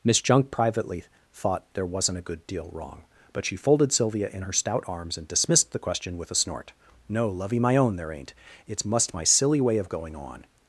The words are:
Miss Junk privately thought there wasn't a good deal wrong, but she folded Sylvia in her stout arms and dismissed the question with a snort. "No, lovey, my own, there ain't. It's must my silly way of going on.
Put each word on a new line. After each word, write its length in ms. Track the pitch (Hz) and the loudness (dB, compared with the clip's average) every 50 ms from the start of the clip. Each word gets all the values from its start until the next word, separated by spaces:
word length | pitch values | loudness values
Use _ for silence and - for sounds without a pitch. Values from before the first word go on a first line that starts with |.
| _ | _
Miss 180 | 117 110 - | 4 4 4
Junk 280 | - - 127 139 135 135 | 6 6 6 6 4 2
privately 540 | - - 117 113 110 113 - - 90 82 - _ _ _ _ _ _ | -2 0 0 0 0 -2 -4 -4 -8 -10 -10 _ _ _ _ _ _
thought 400 | - - 101 92 82 _ _ _ | -4 -2 -2 -2 -2 _ _ _
there 120 | 95 95 | -6 -4
wasn't 320 | 87 87 95 92 - 92 | -4 -2 -2 -2 -2 -2
a 60 | 90 | -4
good 240 | 87 - 85 80 _ | -8 -8 -10 -10 _
deal 240 | - 98 85 78 87 | -10 -8 -8 -8 -10
wrong, 320 | 82 80 78 73 69 76 - _ _ - - - | -12 -12 -12 -12 -14 -16 -20 _ _ -20 -20 -10
but 120 | - - - | -8 -6 -6
she 120 | - 101 | -4 -6
folded 360 | 92 - 139 147 147 151 131 | -2 4 4 6 6 6 2
Sylvia 360 | - - 120 110 107 107 98 - | 4 0 0 0 0 -2 -4 -4
in 120 | - 95 | -4 -8
her 100 | 95 82 | -6 -2
stout 320 | - - - 107 107 123 - - | -2 -2 -2 0 -2 -2 -4 -6
arms 300 | 90 85 85 82 - 82 | -8 -8 -8 -8 -10 -10
and 100 | 80 - | -10 -4
dismissed 440 | 87 - - - - - - _ | -2 -2 2 4 4 4 4 _
the 60 | - 107 | -4 -6
question 380 | - 90 87 - - 92 90 | -4 -4 -4 -4 -6 -8 -8
with 140 | 87 82 - | -8 -8 -2
a 40 | - | -2
snort. 380 | - - 98 78 60 - - - _ _ - - - _ - | -2 0 0 -4 -10 -10 -14 -20 _ _ -20 -20 -20 _ -4
"No, 200 | 104 113 117 107 | -2 0 0 0
lovey, 320 | 92 90 95 101 120 117 | -2 -4 -4 -2 0 2
my 160 | 120 123 127 | 4 4 6
own, 200 | 139 135 117 98 | 4 4 4 0
there 160 | 87 82 78 | -2 -6 -8
ain't. 220 | 80 71 69 - - - - - - - _ | -8 -10 -12 -16 -18 -20 -20 -20 -20 -20 _
It's 180 | - 110 - - | -10 -8 -6 -2
must 280 | 107 110 117 - - | 0 0 0 0 0
my 120 | - 85 80 | -2 0 2
silly 360 | 101 104 - 135 139 151 147 | 4 4 4 4 4 4 4
way 180 | 127 120 110 107 | 4 4 2 2
of 100 | 92 90 | 0 -2
going 280 | - 82 82 80 80 | -6 -6 -6 -8 -10
on. 300 | 76 71 65 62 60 - _ _ _ _ | -10 -12 -12 -12 -14 -18 _ _ _ _